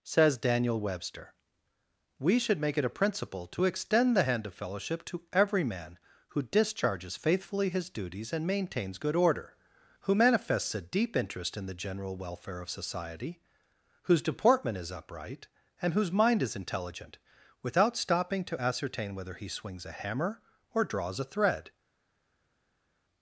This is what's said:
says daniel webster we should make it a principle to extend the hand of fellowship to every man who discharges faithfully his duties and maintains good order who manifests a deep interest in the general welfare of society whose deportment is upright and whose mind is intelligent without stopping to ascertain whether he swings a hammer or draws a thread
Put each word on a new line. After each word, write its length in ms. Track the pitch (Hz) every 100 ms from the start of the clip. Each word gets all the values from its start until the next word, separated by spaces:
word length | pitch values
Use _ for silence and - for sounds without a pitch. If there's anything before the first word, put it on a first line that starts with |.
says 320 | - - 156
daniel 440 | 127 127 120 120 113
webster 560 | 104 90 - - - _ _ _ _ _ _ _ _ _
we 220 | 139 240
should 200 | - 175
make 160 | 151
it 100 | 143
a 120 | 127 -
principle 480 | 202 202 - 92
to 200 | 90 -
extend 520 | 185 185 - 220 254 220
the 60 |
hand 240 | 131 120 104
of 80 |
fellowship 500 | - 92 101 - 165 -
to 200 | 175 _
every 300 | 185 202 196
man 360 | 139 92 82 87 _ _ _
who 120 | 151
discharges 760 | 123 208 220 - 120 95 90 -
faithfully 500 | 151 190 - 196 196
his 220 | 180 170
duties 420 | - 92 95 113
and 160 | 160 165
maintains 500 | 202 185 - 98 95
good 200 | 151 160
order 420 | 175 139 - _ _ _ _ _
who 120 | -
manifests 600 | 196 240 240 - 113 - 107
a 60 |
deep 340 | 87 185 233 135
interest 420 | 98 92 87 -
in 80 | 95
the 80 |
general 420 | 90 98 98 98 95
welfare 460 | 90 87 - 90
of 80 | 87
society 720 | - - 92 85 82 131 175 _ _ _ _ _ _
whose 180 | - 165
deportment 560 | 147 135 220 262 131 98
is 140 | 85
upright 560 | 87 - 82 80 143 - _ _ _
and 120 | 180
whose 180 | 170 185
mind 320 | 190 226 226
is 120 | 123 98
intelligent 640 | 92 95 90 87 - - _ _ _ _
without 320 | - 170 220 240
stopping 480 | - 175 180 196
to 180 | 180 135
ascertain 560 | 123 - 139 - 104
whether 200 | 98 92
he 120 | - 101
swings 380 | - 104 92
a 80 | 87
hammer 480 | - 101 117 175 226 _ _ _
or 120 | 226
draws 380 | 208 101 90 95
a 40 |
thread 460 | 127 208 202 87 - _ _ _ _ _ _ _ _ _ _ _ _ _ _ _